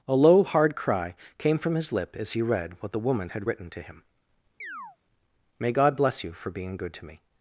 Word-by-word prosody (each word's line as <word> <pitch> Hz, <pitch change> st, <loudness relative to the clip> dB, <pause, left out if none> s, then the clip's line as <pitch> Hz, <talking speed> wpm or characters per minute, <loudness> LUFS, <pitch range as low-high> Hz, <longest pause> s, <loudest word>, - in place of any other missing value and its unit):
A 135 Hz, -, +1 dB
low, 165 Hz, +8 st, +9 dB
hard 155 Hz, -4 st, +2 dB
cry 90 Hz, -2 st, -3 dB, 0.2 s
came 155 Hz, +1 st, +2 dB
from 165 Hz, +1 st, -2 dB
his 160 Hz, -1 st, -3 dB
lip -, -, -4 dB
as 110 Hz, -1 st, -3 dB
he 115 Hz, -, -2 dB
read 95 Hz, -7 st, -3 dB
what 105 Hz, -, -9 dB
the 110 Hz, -, -4 dB
woman 115 Hz, -6 st, -2 dB
had 110 Hz, +1 st, -6 dB
written 95 Hz, -6 st, -5 dB
to -, -, -11 dB
him: -, -, -19 dB, 1.6 s
"May 120 Hz, -, -1 dB
God 140 Hz, +3 st, +4 dB
bless 135 Hz, -1 st, +1 dB
you 85 Hz, -, -10 dB
for 95 Hz, -, -10 dB
being 95 Hz, 0 st, -9 dB
good 90 Hz, -, -9 dB
to -, -, -12 dB
me. -, -, -19 dB
115 Hz, 220 wpm, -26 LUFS, 95-145 Hz, 1.6 s, low